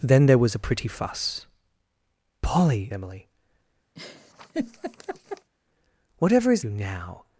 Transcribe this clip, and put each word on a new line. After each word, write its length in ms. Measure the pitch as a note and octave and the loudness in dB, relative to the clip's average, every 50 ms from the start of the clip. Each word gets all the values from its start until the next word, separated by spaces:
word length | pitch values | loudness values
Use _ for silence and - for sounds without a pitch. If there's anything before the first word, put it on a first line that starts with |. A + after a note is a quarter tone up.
Then 240 | - B2+ C3+ C3+ C#3+ | 4 4 6 6 8
there 140 | C3+ C3 A#2+ | 8 6 6
was 160 | A#2+ A2+ - | 4 2 0
a 40 | A2+ | -4
pretty 280 | - - B2 - - | -4 -4 -4 -4 -4
fuss. 580 | A2 - - - - - - - - - - - _ _ _ _ _ _ _ _ _ _ _ _ _ _ _ _ _ _ _ | -8 -8 -8 -10 -8 -8 -8 -8 -8 -8 -10 -16 _ _ _ _ _ _ _ _ _ _ _ _ _ _ _ _ _ _ _
"Polly!" 500 | - - - F3 F3+ D#3 B2+ G#2 F#2+ A#2 | -6 0 2 2 2 2 2 -2 -4 -8
Emily. 360 | G2+ G2 F#2+ F#2 F#2 F#2+ - _ _ _ _ _ _ _ _ _ _ _ _ _ _ - - - - - _ _ _ _ - _ _ - B3 - - _ - - - _ - - - - _ _ G4+ - _ _ _ _ _ _ _ _ _ _ _ _ _ _ _ _ | -10 -10 -10 -12 -14 -18 -20 _ _ _ _ _ _ _ _ _ _ _ _ _ _ -20 -20 -20 -20 -20 _ _ _ _ -20 _ _ -8 -8 -8 -10 _ -14 -14 -14 _ -14 -14 -14 -14 _ _ -16 -16 _ _ _ _ _ _ _ _ _ _ _ _ _ _ _ _
"Whatever 340 | E3 F#3+ A#3 B3 A#3 B3+ | 2 4 4 4 4 4
is 80 | A#3+ G#3 - | 0 0 0
you 60 | A2 | -4
now 540 | G2+ G#2 G2+ F#2+ F#2+ F2+ F2 F2+ E2+ - _ _ _ | -6 -6 -6 -6 -8 -8 -10 -12 -14 -16 _ _ _